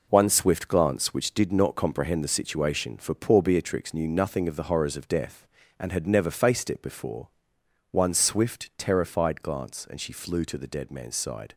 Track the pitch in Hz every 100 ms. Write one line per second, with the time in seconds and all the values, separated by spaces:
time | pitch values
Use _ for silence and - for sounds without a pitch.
0 | _ 101 101 - 95 85 - 90 76 65
1 | - 67 - - 98 95 98 - 85 73
2 | 80 87 71 - - 78 73 71 60 53
3 | - 80 - 107 90 90 - - - 80
4 | 80 82 95 95 85 76 78 82 73 71
5 | - 82 62 - _ _ _ _ 90 90
6 | 82 104 85 - 120 123 - - - -
7 | 62 57 - _ _ _ _ _ _ 92
8 | 90 85 - 101 117 - - - - 95
9 | 82 - 82 73 80 71 60 - - 69
10 | - - - 85 82 69 69 73 67 69
11 | 60 - - 55 52